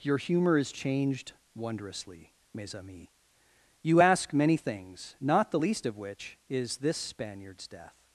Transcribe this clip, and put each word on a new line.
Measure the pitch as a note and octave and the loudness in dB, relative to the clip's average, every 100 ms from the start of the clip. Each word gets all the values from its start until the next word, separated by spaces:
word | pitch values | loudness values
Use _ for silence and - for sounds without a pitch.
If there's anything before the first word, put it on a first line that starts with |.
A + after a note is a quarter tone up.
"Your | C#3+ C#3 | 0 0
humor | - F3 F3 D3+ | 2 2 4 4
is | C3+ | 2
changed | - C#3 C3+ C#3 C3 - _ _ | -4 -2 0 0 -2 -8 _ _
wondrously, | A2 A2+ G#2+ G2+ F2+ - F2 E2 _ _ | -10 -8 -6 -8 -12 -14 -18 -20 _ _
mes | A2+ G2+ | -14 -12
amis. | G#2 F#2 F#2 F2 _ _ _ _ _ _ _ | -12 -14 -18 -20 _ _ _ _ _ _ _
You | D#3+ E3 | 4 8
ask | F3+ F#3 - | 8 6 2
many | C#3+ D3 | 4 4
things, | E3 - G#2 F#2 F2+ - - | 4 0 -8 -12 -16 -18 -6
not | C3+ F3 G#3 | 2 2 2
the | - | -2
least | E3 A3 B2 | -2 -2 -6
of | G#2 | -6
which | G2+ G2+ - - _ | -10 -10 -16 -18 _
is | C3+ A#2+ - | -6 -4 -4
this | C#3+ D#3+ | -4 -4
Spaniard's | - - A2 G2 F#2+ F#2 - | -8 -10 -10 -10 -16 -16 -18
death. | F2+ D#2+ _ _ | -18 -20 _ _